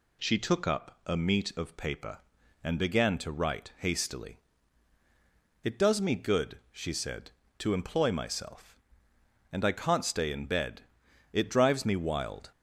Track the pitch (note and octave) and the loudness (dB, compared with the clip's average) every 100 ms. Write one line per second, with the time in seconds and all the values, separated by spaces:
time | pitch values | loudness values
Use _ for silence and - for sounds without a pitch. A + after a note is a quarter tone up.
0 | _ _ - A2 - F3 F2+ C#2+ - _ | _ _ 0 0 2 0 2 -2 -4 _
1 | - E2+ E2+ G2+ G2 - E2 - D#2+ C#2 | -4 0 4 2 0 -6 -8 -6 -6 -6
2 | G#1+ - _ _ _ _ D#2 E2 F2+ A2 | -8 -12 _ _ _ _ -4 0 2 2
3 | A#2 E2+ - D2+ E2 C2 - - F2+ E2 | 2 0 -4 -2 -2 -2 -10 -4 -2 -2
4 | - C2 G#1 - _ _ _ _ _ _ | -4 -6 -12 -16 _ _ _ _ _ _
5 | _ _ _ _ _ _ A#2+ A#2+ G3+ G#3+ | _ _ _ _ _ _ -6 2 4 4
6 | F#3+ G#2+ - F#2+ C#2+ - _ - - D#2 | 0 0 2 2 2 -8 _ -10 -6 -4
7 | C#2 A1+ - _ _ _ G#2+ F#2+ F2+ D#3+ | -4 -8 -12 _ _ _ 0 0 0 2
8 | C#3+ E2+ A#1 - - - - - _ - | 2 0 -4 -8 -10 -16 -20 -20 _ -20
9 | _ _ _ _ _ G2 G2+ G2 E3 E3+ | _ _ _ _ _ 0 0 0 2 2
10 | - - D#2 C#2+ C#2+ F2+ C2 - - _ | 2 0 -2 -2 -2 -2 -2 -8 -20 _
11 | _ _ _ - G#2+ B2+ C3 C3+ A2 F#2+ | _ _ _ -2 2 4 4 4 0 0
12 | D#2+ D2+ A#1 G1+ - _ | 0 -2 -2 -8 -14 _